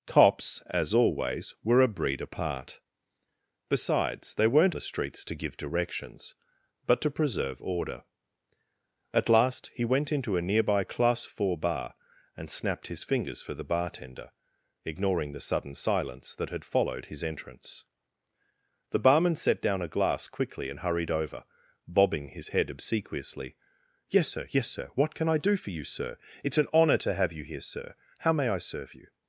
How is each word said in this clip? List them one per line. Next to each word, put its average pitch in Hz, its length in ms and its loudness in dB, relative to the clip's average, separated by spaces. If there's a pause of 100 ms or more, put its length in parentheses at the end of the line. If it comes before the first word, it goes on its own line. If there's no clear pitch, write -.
Cops, - 600 6
as 82 240 0
always, 76 600 2 (100)
were 120 180 6
a 131 60 6
breed 76 340 -2
apart. 71 580 -6 (880)
Besides, 113 640 0
they 110 140 4
weren't 156 280 4
the 71 80 -6
streets - 460 -6
to - 80 -4
give 73 220 -6
directions, 73 800 -4 (520)
but 123 160 4
to 147 80 0
preserve 80 520 -2
order. 82 400 -4 (1080)
At 117 160 2
last, 117 460 2
he 120 100 -2
went 135 260 0
into 127 260 0
a 85 60 2
nearby 101 420 2
Class 120 400 0
Four 92 320 -2
bar 78 380 -2 (420)
and 82 140 -8
snapped - 380 -4
his - 160 -6
fingers 87 380 -2
for 73 120 -6
the 73 100 -8
bartender, 73 680 -4 (540)
ignoring 82 480 0
the 69 80 -8
sudden 76 340 -2
silence 73 600 -2
that 85 160 -4
had 85 140 -6
followed 71 420 -2
his 73 160 -6
entrance. - 640 -8 (1040)
The 107 80 0
barman 151 380 4
set - 260 0
down 98 200 0
a 82 60 -4
glass 87 380 0
quickly 76 420 -6
and 73 120 -8
hurried 85 300 0
over, 78 340 -4 (420)
bobbing 87 420 4
his 80 200 -10
head 82 220 0
obsequiously. 69 840 -4 (540)
"Yes, 180 200 2
sir; 69 220 -6
yes, 131 180 0
sir. 67 260 -8
What 147 200 0
can 160 140 -2
I 160 100 2
do 202 180 2
for - 140 -8
you, 78 140 -4
sir? 62 320 -6 (260)
It's 143 160 2
an 143 140 2
honor 160 260 6
to 98 160 0
have 90 180 2
you 76 120 -8
here, 71 180 -8
sir. - 320 -8 (260)
How 165 120 2
may 143 160 0
I 95 100 0
serve 71 360 -6
you?" - 140 -20 (200)